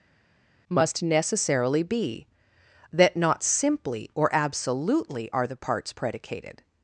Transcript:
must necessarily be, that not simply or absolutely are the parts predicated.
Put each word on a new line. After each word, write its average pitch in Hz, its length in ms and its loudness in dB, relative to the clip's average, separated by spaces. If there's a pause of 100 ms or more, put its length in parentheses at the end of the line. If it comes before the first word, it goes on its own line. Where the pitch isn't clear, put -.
(680)
must 165 340 2
necessarily 156 800 2
be, 170 440 -4 (640)
that 170 240 6
not 165 260 2
simply 135 720 -2
or 151 200 2
absolutely 147 1000 -2
are 127 160 0
the 131 100 -10
parts - 360 -4
predicated. - 720 -8 (220)